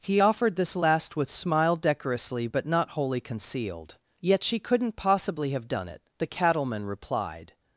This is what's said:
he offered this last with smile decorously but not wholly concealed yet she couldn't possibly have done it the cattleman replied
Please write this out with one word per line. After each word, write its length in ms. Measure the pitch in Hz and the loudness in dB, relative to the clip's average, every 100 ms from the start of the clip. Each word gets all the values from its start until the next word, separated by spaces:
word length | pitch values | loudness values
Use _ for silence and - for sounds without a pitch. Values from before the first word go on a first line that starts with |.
he 180 | - 196 | 2 4
offered 380 | 202 214 233 175 | 4 4 0 0
this 200 | 180 185 | -2 2
last 400 | 165 160 - 156 | 4 4 0 -4
with 140 | 139 | -4
smile 460 | - 180 156 165 170 | -4 0 2 4 4
decorously 720 | 160 143 135 123 - 123 117 | 2 0 -2 -4 -2 -4 -2
but 200 | - 147 | -2 0
not 240 | 170 - | 0 0
wholly 300 | - 135 127 | -2 -2 -2
concealed 760 | - 113 - 135 107 85 80 - _ _ | -4 -10 -6 -6 -4 -6 -12 -20 _ _
yet 240 | 175 190 | 0 2
she 160 | - 233 | 2 -4
couldn't 360 | - 247 240 - | 0 0 0 -2
possibly 540 | 190 196 - 151 143 | 2 2 0 -4 -2
have 180 | 135 117 | -4 -4
done 200 | 117 90 | -6 -6
it 140 | - _ _ | -12 _ _
the 80 | 160 | -6
cattleman 600 | - 175 160 131 107 101 | 2 2 2 0 -2 -4
replied 680 | 101 - 123 92 80 98 _ _ | -8 -4 -2 -2 -8 -16 _ _